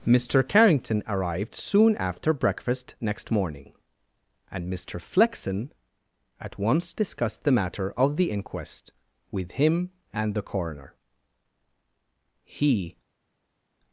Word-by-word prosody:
Mister 125 +2 +5
Carrington 140 - +4
arrived 95 0 -3
soon 215 +2 +4
after 95 - -1
breakfast 125 -2 -2
next 110 -2 -4
morning, 85 -11 -2 0.8
and 90 -2 -6
Mister 90 -1 -5
Flexen 125 - +1 0.7
at - - -11
once 135 - +1
discussed 120 - -2
the 145 - +3
matter 95 -4 0
of 140 +3 +3
the 180 0 +1
inquest 100 -1 -6 0.4
with 90 -3 -5
him 165 +5 +1 0.2
and 110 -1 -2
the 105 - -2
Coroner. 80 -8 -6 1.5
He 115 -13 -1
110 Hz, 110 wpm, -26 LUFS, 95-145 Hz, 1.5 s, Mister